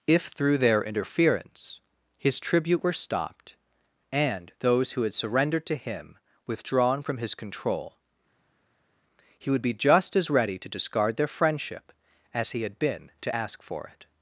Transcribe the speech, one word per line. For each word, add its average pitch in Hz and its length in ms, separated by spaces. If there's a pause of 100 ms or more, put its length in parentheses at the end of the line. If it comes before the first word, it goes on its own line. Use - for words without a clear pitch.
If 165 220
through 143 280
their 113 260
interference 107 960 (380)
his - 220
tribute 170 440
were 175 100
stopped - 600 (560)
and 117 480
those 123 340
who 127 100
had 107 100
surrendered 143 540
to 160 80
him 82 420 (300)
withdrawn 127 560
from 135 140
his 113 180
control, 98 600 (1400)
he - 120
would 131 120
be 120 120
just 156 420
as 175 140
ready 113 280
to - 100
discard 107 480
their 147 120
friendship - 640 (420)
as 117 180
he 117 100
had 101 180
been 101 300 (120)
to 117 140
ask 113 300
for - 320
it. - 120 (140)